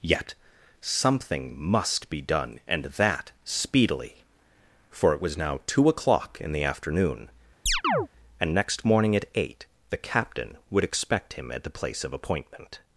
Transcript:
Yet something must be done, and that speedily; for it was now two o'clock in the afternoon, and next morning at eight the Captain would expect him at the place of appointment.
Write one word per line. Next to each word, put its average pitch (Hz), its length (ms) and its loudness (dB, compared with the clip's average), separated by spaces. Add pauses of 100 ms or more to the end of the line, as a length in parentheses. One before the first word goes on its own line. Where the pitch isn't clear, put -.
Yet - 320 0 (460)
something 73 800 -2
must 92 500 0
be 76 120 -4
done, 67 460 -2
and 76 180 -2
that 95 480 0 (100)
speedily; - 800 0 (640)
for 82 240 4
it 73 80 -2
was 82 160 -2
now 73 300 -2
two 139 220 4
o'clock - 520 0
in 78 120 -4
the 73 100 0
afternoon, 73 680 -2 (1080)
and 85 160 0
next - 300 -2
morning 110 320 6
at 98 80 0 (100)
eight - 320 -4 (240)
the - 60 -2
Captain - 600 -4 (140)
would 95 140 4
expect - 480 -2
him 62 180 -10
at 62 140 -8
the - 120 -10
place - 280 -6
of 65 80 -6
appointment. - 680 -6 (180)